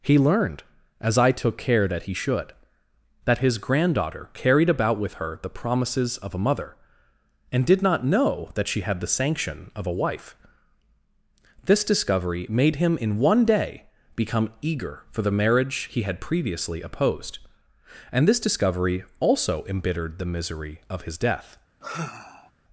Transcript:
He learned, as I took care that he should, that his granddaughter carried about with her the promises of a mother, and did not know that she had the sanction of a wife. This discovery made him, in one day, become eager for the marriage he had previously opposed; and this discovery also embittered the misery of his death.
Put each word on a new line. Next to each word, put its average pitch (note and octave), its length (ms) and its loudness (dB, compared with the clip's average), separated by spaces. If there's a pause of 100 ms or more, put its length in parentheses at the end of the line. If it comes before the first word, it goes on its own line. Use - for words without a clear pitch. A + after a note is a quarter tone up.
He D3 160 4
learned, C#3 460 2 (360)
as A2 180 0
I B2 140 6
took B2 260 0
care A2 300 2
that F2 160 -4
he F#2+ 100 -6
should, G2 400 -2 (720)
that A#2+ 140 2
his B2 180 2
granddaughter A2+ 760 0
carried D3+ 360 4
about A2+ 280 2
with G2+ 180 -4
her D#2+ 260 -6
the F#2 80 -6
promises B2 680 -2
of G2 180 -8
a F#2 80 -2
mother, A2+ 320 -2 (760)
and B2+ 140 2
did F#3+ 160 6
not F3+ 240 0
know C3 480 0
that G2+ 140 0
she G#2 140 -4
had G2 180 -2
the F2+ 80 -4
sanction A2 680 -4
of F#2 120 -6
a F2+ 40 -2
wife. G#2 440 -4 (1300)
This G#3 200 4
discovery F2+ 640 0
made C3+ 280 2
him, E3+ 220 2
in G#2+ 200 0
one F#3+ 260 4
day, D#3+ 440 0 (280)
become A2+ 460 0
eager A#2 500 -6
for A2 100 -4
the G2+ 100 2
marriage A#2 600 2
he A2 120 -2
had F#2+ 180 -6
previously F2 640 -4
opposed; - 560 -4 (720)
and D#3 160 4
this A#3+ 120 4
discovery F2+ 640 0 (160)
also C#3+ 460 0
embittered E2+ 540 -4
the F2 120 -4
misery D#2 560 -8
of F#2 140 -8
his D#2+ 160 -10
death. - 400 -4 (1160)